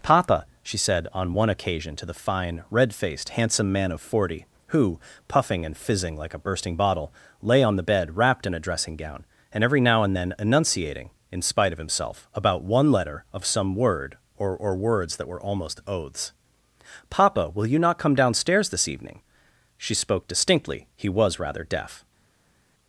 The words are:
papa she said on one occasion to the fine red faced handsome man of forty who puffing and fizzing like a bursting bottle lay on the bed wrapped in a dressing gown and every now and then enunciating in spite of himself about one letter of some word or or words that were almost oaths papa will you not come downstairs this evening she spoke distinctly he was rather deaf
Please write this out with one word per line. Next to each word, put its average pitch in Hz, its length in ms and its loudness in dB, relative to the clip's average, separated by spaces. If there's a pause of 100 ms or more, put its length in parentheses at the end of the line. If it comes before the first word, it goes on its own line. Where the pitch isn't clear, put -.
papa 151 420 4 (180)
she - 140 -8
said 87 360 0
on 90 220 -2
one 107 160 2
occasion 85 460 -4
to 87 100 -12
the - 80 -10
fine 87 560 -4
red 113 240 2
faced - 360 -6
handsome 110 420 0
man 95 200 0
of 78 80 -6
forty 92 460 -2 (220)
who 110 300 2 (300)
puffing 95 380 0
and 78 100 -8
fizzing 90 400 -2
like 78 180 -10
a 80 60 -12
bursting 92 360 -4
bottle 90 360 0 (300)
lay 120 200 4
on 107 140 4
the 92 80 0
bed 87 320 0
wrapped 123 300 2
in 92 80 -4
a 85 60 -6
dressing 80 360 -6
gown 76 300 -12 (260)
and 107 120 2
every 135 160 4
now 117 240 6
and 98 120 2
then 90 240 -2
enunciating 101 720 0 (220)
in 87 100 -6
spite 98 300 0
of 82 60 -10
himself - 560 -8
about 98 300 0
one 131 280 4
letter 80 420 0
of 95 120 -10
some 95 300 0
word 87 420 0 (180)
or 95 200 -4
or 98 200 -2
words 98 400 0
that - 120 -8
were 87 140 -10
almost 98 460 -6
oaths 80 440 -6 (760)
papa 117 400 2
will 104 160 -2
you 139 140 2
not 170 180 2
come 147 160 2
downstairs 135 560 2
this - 180 -2
evening - 360 -12 (540)
she - 180 -4
spoke - 320 -2
distinctly - 680 0
he 104 140 -4
was 95 300 2
rather 76 240 -6
deaf - 420 -8 (840)